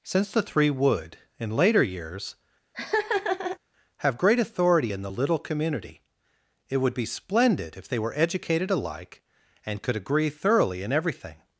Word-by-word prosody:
Since 195 +1 0
the 230 - +3
three 150 -7 +2
would, 125 - 0 0.2
in 110 -1 -4
later 200 - +6
years, 90 +1 -7 1.6
have 135 -5 0
great 210 +6 +5
authority 180 - +2
in 100 0 -6
the 100 - -6
little 140 - 0
community, 155 -5 -4 0.7
it 135 - 0
would 130 -1 +1
be 120 -2 -3
splendid 205 - +1
if 95 - -15
they 120 - -1
were 115 +1 -3
educated 170 +3 0
alike 190 - -4 0.4
and 105 -1 -6
could 125 -3 -1
agree 150 +9 +1
thoroughly 150 - +2
in 110 +7 -3
everything. 160 +2 -2
145 Hz, 150 wpm, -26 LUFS, 110-180 Hz, 1.6 s, later